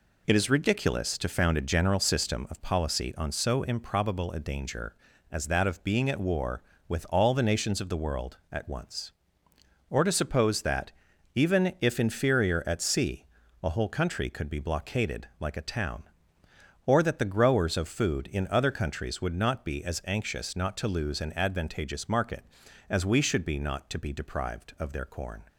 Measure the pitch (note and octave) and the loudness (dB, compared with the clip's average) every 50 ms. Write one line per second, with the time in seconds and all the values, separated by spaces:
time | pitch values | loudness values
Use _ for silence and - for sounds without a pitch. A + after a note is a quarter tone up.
0 | _ _ _ _ _ - G#2+ G#2 - - C3 D3 - A3 G#3 - - E2 B1 A#1+ | _ _ _ _ _ 4 4 4 6 4 2 4 4 2 0 2 0 0 0 0
1 | - - - - - E2+ - - F2+ E2 E2 D2+ C2+ C2+ - E2 F2 F#2+ G2 F#2 | -2 -4 -4 -4 -4 -4 2 2 4 4 4 2 2 2 2 4 4 4 2 2
2 | - - F#2 - - - - B1 - - - - - - F#2+ F2+ E2 D#2 - - | 2 2 2 0 0 -2 -4 -6 -6 -8 -10 -10 -4 0 0 0 0 0 -2 -2
3 | - B1+ - - D#2+ D2 - - - A#2+ A#2+ C3+ - - A#2+ A#2 A#2 - - G2 | -4 -4 -4 -4 -4 -4 -2 -2 0 0 0 0 0 -2 -4 -4 -4 -2 -2 0
4 | G#2 A2 F#2+ F2+ F2 F2 E2 E2 D2 D2+ C#2 C#2 C2+ - - A#1 A1+ A1 - _ | 0 0 -2 -2 -4 -4 -4 -6 -4 -4 -4 -4 -6 -6 -8 -8 -10 -10 -12 _
5 | _ - _ _ _ _ D#2+ D#2+ - D2+ E2+ F2 F#2+ G2 E2+ - _ F#2+ G2+ A#2+ | _ -20 _ _ _ _ -6 -6 -2 0 2 2 2 2 0 -2 _ 0 0 2
6 | C3 C3+ C#3 - F#2+ F2+ F2 D2+ B1+ B1 B1 - _ _ _ _ _ - F2 D#2+ | 2 0 -2 -2 0 0 0 0 -2 -4 -4 -8 _ _ _ _ _ -4 -4 -4
7 | - - E2+ F2+ G#2+ A#2+ B2+ C#3 B2 G#2+ G#2+ G#2+ - A2+ G2 - G2+ F2+ F#2 D#2+ | -2 0 2 4 4 4 4 4 4 4 2 2 2 -2 -2 -2 -2 -4 -2 -2
8 | D#2 D2+ C#2 B1+ B1 B1+ - _ _ _ - D#2 - - C#2+ B1+ - - - - | -2 -2 -2 -4 -4 -8 -10 _ _ _ -8 -8 -6 -6 -8 -8 -10 -10 -10 -10
9 | - - _ _ _ _ _ _ _ _ _ _ _ _ _ _ _ _ - C3 | -10 -10 _ _ _ _ _ _ _ _ _ _ _ _ _ _ _ _ 2 2
10 | E3+ G3 F3+ - - - - C3 A2 A2 G#2 - - D2+ C#2 C2+ - - _ _ | 4 4 2 0 0 2 4 4 4 4 2 2 0 0 0 0 -4 -6 _ _
11 | _ _ _ _ _ _ _ A#2+ C#3+ E3+ G3 F#3 F#3 F#3 F#3 - - A#2+ - - | _ _ _ _ _ _ _ 2 4 4 6 4 4 2 0 2 2 2 4 4
12 | A#2 A2+ - - - C3+ C3+ B2+ G#2+ F#2 E2+ E2+ - - E2+ - - - - E3+ | 0 0 0 0 2 4 4 4 4 4 2 2 0 -2 -2 -2 -2 -2 0 0
13 | C3 D2 B1 - _ _ _ _ _ _ _ _ - E2+ D#2+ A2+ A2 G2+ - - | 0 -2 -4 -8 _ _ _ _ _ _ _ _ -4 -2 0 0 -2 -2 0 -2
14 | E3+ F3 - - D2 B1 - - E2 D2 D2+ D2+ C#2+ E2+ D#2 D2+ - - - B2 | -2 -2 -2 -4 -4 -6 -4 -6 -6 -4 -4 -4 -2 -2 -2 -2 -4 -4 -2 -2
15 | A#2 D#2+ B1 A#1 - - _ _ D#2 D2 - - - - - A#2 G2+ C#2+ A#1 - | -2 -2 -4 -8 -10 -16 _ _ -6 -6 -6 -6 -10 -6 -6 -4 -4 -4 -6 -10
16 | - - _ _ _ _ _ _ _ _ - - - - _ _ _ - C3 D#3+ | -14 -18 _ _ _ _ _ _ _ _ -20 -20 -20 -20 _ _ _ 4 6 6
17 | E3 E3 - - B2 G2 F#2+ G#2 A#2 C3 C3+ G#2+ E2+ D#2+ - F#2 D#2 - - - | 6 2 0 0 -2 -2 4 4 6 6 6 4 2 2 0 -2 -4 -4 -2 0
18 | A#2+ F2+ D2 C2+ C2 - - G2 F#2+ - F#2+ A#2+ C3 C#3 - - F#2 D2+ - - | 2 2 2 0 -4 -2 -2 -2 -2 2 2 2 2 2 0 0 -4 -4 -2 -6
19 | - B1 - - F#2+ F2+ E2+ F2+ G#2+ A#2+ C3 A#2 _ E2 C#2+ C#2+ - F2 E2+ - | -6 -8 -6 -4 -4 -2 -2 0 0 0 -2 -2 _ -6 -6 -4 -4 -6 -6 -6
20 | - F#2 G2 G#2+ G#2+ - - B1 - - - F2+ F2+ F#2+ F#2+ - - F2+ F2+ E2+ | -4 -2 -2 -2 -2 -4 -6 -6 -8 -6 -4 -2 -4 -4 -2 -4 -4 -2 0 0
21 | D2+ D2 D2 - D#2+ D#2 - E2 F#2 G2 F#2 F#2 D#2+ D#2 - - D#2 C#2+ D2 C#2+ | 0 -2 -2 -4 -4 -4 -2 -2 -2 0 0 -2 -4 -4 -4 -6 -6 -6 -6 -8
22 | - - G#2+ A#2 A2 - - - - - _ - - - - - - - - G2 | -4 -2 0 0 0 -2 -8 -12 -12 -20 _ -20 -20 -20 -20 -20 -8 -2 -2 0
23 | F2+ G2 A2+ C#3 D3 - - G#2+ D#2+ D#2+ D2+ C#2 C#2+ D2 C2+ C2+ - _ - E2 | 2 4 4 4 4 2 0 0 0 -2 -4 -2 -2 -4 -4 -6 -8 _ -8 -6
24 | - D2 C#2+ D2+ D2 - - D2+ C2 A#1+ A#1 - - - - _ D#2+ C#2 C#2+ D2 | -6 -6 -6 -6 -10 -6 -4 -4 -4 -4 -6 -10 -14 -20 -10 _ -8 -6 -6 -8
25 | B1+ - - - C#2 A#1+ A1 G#1+ - - _ | -10 -8 -10 -10 -10 -10 -10 -14 -16 -20 _